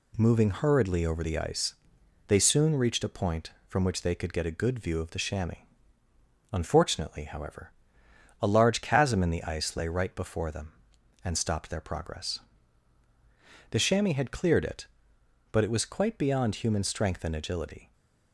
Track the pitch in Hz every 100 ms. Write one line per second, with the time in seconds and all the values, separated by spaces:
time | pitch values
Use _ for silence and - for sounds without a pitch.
0 | _ - 110 117 107 - 151 143 95 87
1 | 82 80 82 78 78 - - - _ _
2 | _ _ - 202 - 147 156 143 120 -
3 | 104 - 92 82 - - _ 98 92 90
4 | 87 87 90 85 82 80 113 127 87 80
5 | 80 - - 101 85 82 - _ _ _
6 | _ _ _ _ _ 95 85 151 170 -
7 | 78 - 73 73 73 - - _ _ _
8 | _ - - _ 104 107 117 113 - 120
9 | 147 104 87 82 - 80 - - 82 90
10 | 92 - 90 - 82 76 78 _ _ _
11 | _ _ - 82 - 78 - 78 - 78
12 | 78 - - - - _ _ _ _ _
13 | _ _ _ _ - - - - - 190
14 | 208 135 135 - 175 120 78 - - _
15 | _ _ _ _ _ 110 104 113 - -
16 | 208 - 143 135 120 - 117 104 95 -
17 | 104 87 82 78 - 90 69 - - _
18 | _ _ _